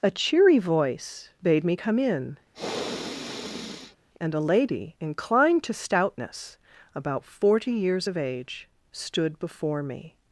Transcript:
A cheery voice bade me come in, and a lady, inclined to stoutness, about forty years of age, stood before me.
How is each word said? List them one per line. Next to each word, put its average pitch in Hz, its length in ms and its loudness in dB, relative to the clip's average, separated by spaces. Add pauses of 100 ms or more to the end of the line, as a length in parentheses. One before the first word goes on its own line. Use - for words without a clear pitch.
A 202 60 4
cheery 339 480 6
voice 160 720 0 (140)
bade 160 200 4
me 175 140 2
come 220 240 0
in, 143 400 -2 (1800)
and 160 140 -4
a 156 60 -2
lady, 160 600 0
inclined 262 640 2
to 220 120 -6
stoutness, - 840 -2 (380)
about 139 280 -4
forty 220 500 2
years 185 340 0
of 185 100 -4
age, 127 540 -6 (220)
stood - 480 -4
before 151 420 -4
me. 139 360 -10 (140)